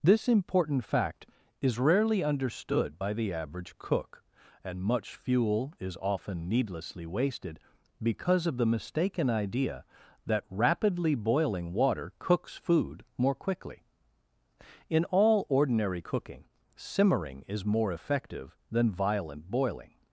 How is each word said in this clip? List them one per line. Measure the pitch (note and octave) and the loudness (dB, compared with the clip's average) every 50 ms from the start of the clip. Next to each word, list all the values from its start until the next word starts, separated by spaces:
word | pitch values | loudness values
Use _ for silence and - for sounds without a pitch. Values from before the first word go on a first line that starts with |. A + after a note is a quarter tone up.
| - | 8
This | D3+ G#3+ A3+ - | 6 4 6 4
important | B3 A#3 G#3 F3+ - - F#3 D#3+ D#3 C#3+ B2+ A#2 | 2 2 2 2 2 2 0 2 2 0 -2 0
fact | - - B2+ G2+ E2 - _ - - _ _ _ _ _ _ | 0 0 0 0 0 -4 _ -20 -20 _ _ _ _ _ _
is | - C3 A2 | -2 0 0
rarely | A2+ B2+ D3+ F3 G3+ A3 A3 A3 G3 D3+ | 2 2 4 4 4 4 2 0 0 0
understood | D3+ D3 C3+ C3+ B2 - - - - - - G2 D2 D2+ | 0 0 0 -2 -4 -4 -8 -6 -2 0 0 0 -2 -4
by | - F#2+ G2+ | -4 -4 -4
the | G#2+ A2 A2+ G2+ | -2 -2 -2 -2
average | F2 D#2+ D#2+ D2 D2+ F2+ F2 - - _ | -2 -4 -4 -6 -6 -10 -10 -10 -16 _
cook, | - - C#3 G2 - _ - - _ _ _ _ - - _ _ | -2 0 0 0 0 _ -20 -20 _ _ _ _ -20 -20 _ _
and | _ F#2+ F2+ F2+ | _ -8 -6 -2
much | F#2 G#2 A#2+ A#2 - - - | 0 0 0 0 -2 -6 -18
fuel | - _ - B2+ B2+ A#2 G#2+ G#2 G#2+ C3 D3 - _ | -10 _ 0 0 2 2 2 0 0 -2 -4 -8 _
is | F#2+ F#2+ F2 - | -8 -8 -6 -4
often | - G2 G2+ F#2 - - F#2+ E2+ E2 | -2 -2 -2 -2 -4 -6 -6 -6 -4
needlessly | F2 G#2+ B2+ B2 G2+ F2+ E2 - - - F2 E2+ | 0 0 0 0 0 -6 -10 -10 -10 -12 -10 -8
wasted | E2 F2 G#2+ C3+ C#3 B2 - - F2 D#2 - _ _ _ _ _ _ _ _ | -6 -4 -2 -2 -2 -4 -6 -10 -10 -10 -12 _ _ _ _ _ _ _ _
because | A2 A#2 G#2+ - - F3 F#3 F3+ D#3+ | -2 -2 -2 -2 0 0 0 2 2
of | E3+ C#3 | -2 0
the | A#2+ A#2+ | 2 2
mistaken | A2+ A#2 A2 - - _ D3+ F3 G3 - - D3+ B2+ | 2 2 0 -2 -4 _ -2 -2 0 0 0 0 0
idea | A2+ A2 G#2 G2 G#2 B2+ C3+ F#2+ C2+ C2 - _ _ - - - _ _ _ | 0 0 -2 -2 -2 -2 -2 -2 -4 -8 -14 _ _ -20 -20 -20 _ _ _
that | - A2 G#2 - _ | -2 -2 -2 -2 _
rapidly | F#2+ G2 A2+ C#3 E3 - - G#3 F3+ E3+ E3+ D#3+ D3+ | -2 2 2 2 2 2 0 0 0 0 0 0 0
boiling | A#2+ G2+ A2+ B2 D3+ D#3+ B2+ G2+ F2+ F2 E2+ | 0 0 0 2 2 2 0 0 -2 -4 -4
water | F2 G#2 C3 C3+ F#2+ D2+ D2 F2+ _ _ | 0 0 2 2 0 -2 -6 -10 _ _
cooks | - - G#3 - - - - | 2 2 2 2 2 -12 -18
food | - _ - E3+ E3 G#2 - - - - _ _ | -12 _ 0 2 2 2 -2 -8 -14 -18 _ _
more | - B2 C3+ C3+ | -2 0 0 0
quickly. | _ - F#3+ F#3 _ - - - - _ _ _ _ _ _ _ _ _ _ _ _ _ _ _ _ - - - - _ _ | _ -4 -6 -6 _ -8 -14 -14 -14 _ _ _ _ _ _ _ _ _ _ _ _ _ _ _ _ -20 -20 -20 -20 _ _
In | E3 D#3+ E3+ | 0 0 2
all | - - F#3+ G#3+ A3+ A3 G#3 E3+ _ | 2 4 4 6 6 4 2 2 _
ordinary | C3+ C3+ D3 C#3 A#2+ A2 G#2+ G2 F#2 F2+ | 2 2 4 4 2 2 2 0 -2 -4
cooking, | - - - B2 _ - - B1+ - _ _ _ _ _ _ | -4 -4 -4 -4 _ -6 -16 -16 -18 _ _ _ _ _ _
simmering | - - - - - G3+ G3+ C#3+ G2+ D#2+ C#2 C2+ C2+ - - | -18 -16 -4 2 4 4 4 4 2 0 -4 -8 -12 -8 -6
is | G2+ G#2 F#2 | -6 -4 0
more | G#2 G#2 A2+ A2 G2+ | 0 0 2 0 0
effective | F2+ - - - C#3+ C3 - - - D2 C2+ - _ _ _ _ | -2 -6 -4 -4 -4 -4 -4 -8 -10 -10 -10 -12 _ _ _ _
than | A2 A#2 A#2+ A2+ | 0 2 2 2
violent | F#2 F2 G2 G2+ G#2+ G#2 F2 D#2 D2 D2+ E2 F2+ | 2 0 0 0 0 -2 -4 -6 -10 -12 -10 -4
boiling. | G#2+ B2+ C3+ A#2+ D#2 B1+ A1 - _ _ _ _ | -2 -2 -2 -2 -4 -6 -12 -18 _ _ _ _